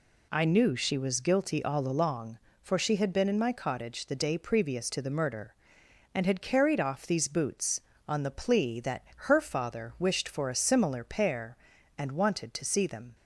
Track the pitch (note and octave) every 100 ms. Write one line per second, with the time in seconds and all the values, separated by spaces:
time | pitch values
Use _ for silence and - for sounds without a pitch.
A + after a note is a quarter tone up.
0 | _ _ _ D3+ D#3+ F#3 A#3+ B2 - C#3
1 | C3+ B2+ D3 F#3+ - D3+ B2+ D3 C3 C3+
2 | E3 B2 A2+ A#2 _ _ - F#3 - G3+
3 | G3+ F#3 G3 G#3 A#3 B3 D#3+ B2 A#2+ -
4 | - C3+ D3 E3+ - A3+ D3+ B2 - -
5 | C3 D3 D#3 A2+ G#2 _ _ - - -
6 | _ F#3+ F3+ F#3+ - C4 D4 C#4+ C3+ C3+
7 | - E3+ C#3+ E3 C3+ - - - _ _
8 | - D3 C#3 - - A#3+ B2+ A#2 B2 B2
9 | - - - D4+ D4+ C#3+ A#2+ A#2 A#2 -
10 | F3+ F3+ - - C3+ B2 - B3+ F3 B2+
11 | A#2 - G3+ B2 A2+ B2 - - _ -
12 | C#3 C#3+ G#3 F#3+ A#2 - - G3+ F3+ A2
13 | A#2+ A#2